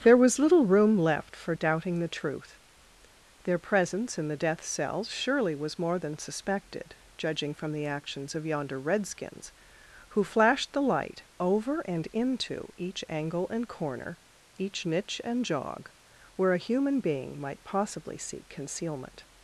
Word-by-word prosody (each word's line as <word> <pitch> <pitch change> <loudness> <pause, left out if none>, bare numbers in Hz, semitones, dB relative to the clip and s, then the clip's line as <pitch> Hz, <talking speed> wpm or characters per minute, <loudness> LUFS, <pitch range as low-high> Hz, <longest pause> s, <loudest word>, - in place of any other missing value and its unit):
There 240 +1 +12
was 250 0 +7
little 310 0 +8
room 210 +2 +7
left 160 -4 +1
for 170 - -3
doubting 165 +2 +1
the 170 - 0
truth. 160 - -6 0.9
Their 180 -1 +1
presence 190 +5 +1
in 155 -3 -3
the 150 - -3
death 160 +2 -1
cells 165 +7 -2
surely 250 - +1
was 150 +3 -6
more 175 +1 +1
than 155 -4 -6
suspected, 195 +3 -5 0.2
judging 150 -2 -2
from 155 0 -6
the 150 -1 -4
actions 140 0 -6
of 160 -1 -4
yonder 145 -4 -3
redskins, 190 +8 -3 0.6
who 210 - +2
flashed 225 +8 +4
the 280 - +1
light 245 - 0 0.2
over 215 - +1
and 170 -4 -4
into 240 +2 -2
each 185 +1 -6
angle 160 +3 -3
and 230 +2 -4
corner, - - -7 0.4
each 195 0 -4
niche 170 +4 -1
and 240 +1 -1
jog, - - -4 0.5
where 190 0 +4
a 180 -1 +1
human 275 +3 +2
being 145 - -3
might 140 -1 -8
possibly 195 -5 -3
seek - - -9
concealment. 145 0 -8
180 Hz, 155 wpm, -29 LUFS, 155-220 Hz, 0.9 s, There